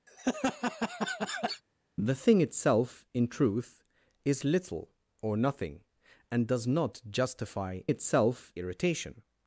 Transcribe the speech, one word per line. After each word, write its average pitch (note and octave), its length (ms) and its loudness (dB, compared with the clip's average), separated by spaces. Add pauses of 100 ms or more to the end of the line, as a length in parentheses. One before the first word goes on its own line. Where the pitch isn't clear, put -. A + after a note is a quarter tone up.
(2000)
The B2 140 2
thing G#3+ 240 6
itself, B2+ 720 2
in A#2+ 140 4
truth, A#2+ 560 0 (400)
is C#3 220 0
little C#3+ 460 -2 (320)
or G#2+ 120 0
nothing G#2+ 460 -2 (480)
and A#2+ 160 2
does A#2+ 220 -2
not C3+ 420 -2
justify G2 760 -4
itself B2+ 720 0
irritation. F2+ 640 -4 (240)